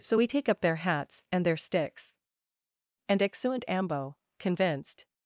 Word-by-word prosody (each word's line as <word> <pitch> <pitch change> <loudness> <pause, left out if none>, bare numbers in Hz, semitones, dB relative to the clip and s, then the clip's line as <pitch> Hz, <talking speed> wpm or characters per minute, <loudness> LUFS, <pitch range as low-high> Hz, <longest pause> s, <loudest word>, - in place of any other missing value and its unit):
So 225 - +2
we 230 +1 +5
take 285 +3 0
up 210 -3 +3
their 170 -3 +3
hats 165 -4 -2
and 180 -1 +2
their 165 -2 +3
sticks, - - -2 0.9
And 200 0 +4
exeunt 250 +5 0
ambo, 145 -7 -2 0.2
convinced. 180 -6 -1
185 Hz, 150 wpm, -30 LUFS, 165-215 Hz, 0.9 s, we